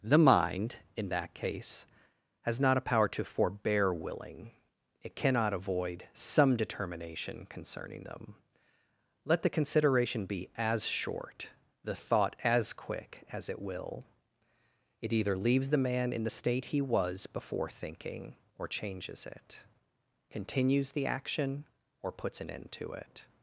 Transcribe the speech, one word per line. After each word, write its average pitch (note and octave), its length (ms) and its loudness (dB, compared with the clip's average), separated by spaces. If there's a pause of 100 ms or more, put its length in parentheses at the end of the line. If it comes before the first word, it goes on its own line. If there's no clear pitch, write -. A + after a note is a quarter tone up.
The A#2 140 6
mind, G2+ 600 6 (160)
in G#2 140 -4
that F2 260 -2
case, - 500 -4 (560)
has A#2 180 -2
not C3 180 4
a C3 100 -2
power A2 220 4
to - 140 -4
forbear G2+ 720 2
WILLING; D#2+ 560 -8 (540)
it - 100 -10
cannot A2+ 400 2
avoid F2+ 580 -4
some C3+ 460 4
determination E2+ 880 -6
concerning G1+ 580 -8
them, - 340 -12 (880)
let F3 180 2
the F#3 60 4
consideration C3 760 4
be F#2 320 -4
as A2+ 300 2
short, - 640 -4 (340)
the G#2+ 100 -2
thought G#2 500 2
as A#2 300 2
quick - 580 -8
as G#2 160 -6
it F#2+ 140 -6
will, F2+ 420 -6 (1000)
it A2 120 -2
either G2+ 240 4
leaves B2+ 320 2
the C#3+ 80 4
man B2 360 0
in A2+ 100 -2
the A2+ 80 0
state B2+ 380 0
he C#3+ 140 0
was G2 460 0
before F#2+ 420 -4
thinking, F#2 680 -10 (200)
or F2 120 -6
changes - 580 -6
it; - 380 -14 (680)
continues C3+ 600 0
the C#3 140 -2
action, C#3 580 -2 (360)
or F#2+ 120 -6
puts - 260 -6
an E2 100 -6
end - 220 -10
to - 220 -8
it. - 320 -14 (180)